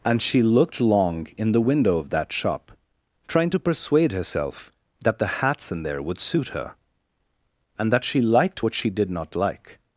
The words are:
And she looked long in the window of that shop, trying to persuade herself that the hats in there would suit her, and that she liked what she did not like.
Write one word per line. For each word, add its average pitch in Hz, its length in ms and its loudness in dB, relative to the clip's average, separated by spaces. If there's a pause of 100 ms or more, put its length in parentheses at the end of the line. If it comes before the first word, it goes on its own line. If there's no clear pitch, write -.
And 117 180 2
she - 200 2
looked 117 400 2
long 92 460 2 (100)
in 110 140 0
the 117 100 4
window 117 380 2
of 73 120 -6
that 78 220 -4
shop, - 400 -6 (560)
trying 165 220 0
to 185 100 -2
persuade 156 520 2
herself 82 600 -6 (300)
that - 160 0
the 104 100 0 (140)
hats 139 300 -2
in 82 120 -6
there 73 180 -4
would 78 180 -6
suit - 300 -2
her, - 260 -10 (1000)
and 110 140 0
that 120 120 2
she - 180 0
liked 117 420 2
what 113 120 0
she - 160 -2
did 95 200 -2
not 82 260 -6
like. - 440 -6 (160)